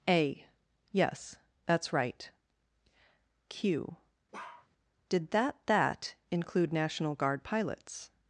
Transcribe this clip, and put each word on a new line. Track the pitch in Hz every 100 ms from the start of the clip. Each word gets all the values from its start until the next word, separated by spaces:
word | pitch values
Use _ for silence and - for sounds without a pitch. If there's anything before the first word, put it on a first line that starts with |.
| -
A. | 175 147 143 - _ _ _ _
Yes, | 196 165 - - - _ _
that's | - 165 -
right. | 156 123 - - _ _ _ _ _ _ _ _ _ _ _ _
Q. | - 208 156 - 170 _ _ _ - - - _ _ _ _ _
Did | 185 160
that | 214 254 - -
that | 208 135 - - - _
include | 175 170 180 165
National | 160 156 - 156
Guard | 147 139 139
pilots? | - 220 185 - - - - _